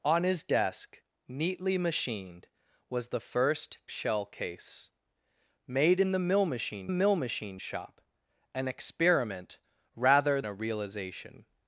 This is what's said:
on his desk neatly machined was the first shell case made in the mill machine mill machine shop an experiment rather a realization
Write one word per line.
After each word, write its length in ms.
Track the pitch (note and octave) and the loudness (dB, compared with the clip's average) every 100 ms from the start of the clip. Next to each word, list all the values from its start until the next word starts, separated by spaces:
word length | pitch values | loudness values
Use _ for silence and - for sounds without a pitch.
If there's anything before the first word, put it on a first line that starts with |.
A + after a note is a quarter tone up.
on 200 | C#3+ E3+ | 2 2
his 180 | F3+ F3+ | 2 0
desk 640 | - A#2+ G2 - - - _ _ - | 2 2 2 -2 -10 -14 _ _ -12
neatly 500 | C3 E3+ F#3 F#3+ F#3 | -2 -2 0 0 2
machined 720 | F3 - C3+ G#2+ F#2 F2 - _ _ _ _ | 2 0 -2 -4 -6 -14 -20 _ _ _ _
was 200 | B2 A#2+ | -4 -2
the 100 | A#2 | -6
first 580 | - B2 C3+ D3+ - - - | -2 2 2 2 -4 -12 -12
shell 380 | - B2 G#2+ G2+ | -6 -2 -2 -4
case 640 | - F#2 F2 - - - _ _ _ _ _ _ _ - | -6 -6 -6 -10 -12 -12 _ _ _ _ _ _ _ -4
made 340 | C3 D#3+ F3+ | 2 4 4
in 120 | F#3+ | 2
the 60 | F#3 | 2
mill 280 | F3 G3 F#3 | 2 2 2
machine 440 | B2 - G2+ C3 | -2 -4 -8 -4
mill 280 | F3+ G3+ F#3+ | 0 2 2
machine 440 | B2 - G#2 F#2+ | 0 -4 -8 -10
shop 420 | - F#2 - _ _ _ _ _ _ | -8 -8 -8 _ _ _ _ _ _
an 140 | C3 C3 | -6 -6
experiment 920 | - - - E3+ E3 A2+ F#2 F2+ - _ _ _ | -2 -2 2 4 4 2 -6 -10 -20 _ _ _
rather 460 | - B2+ C#3+ C#3+ C#3 A2 | 2 6 6 6 0 -2
a 80 | |
realization 920 | G2 A2+ G#2+ G2+ G2+ F#2+ - - - - _ | -4 -2 -2 -4 -4 -6 -8 -14 -18 -20 _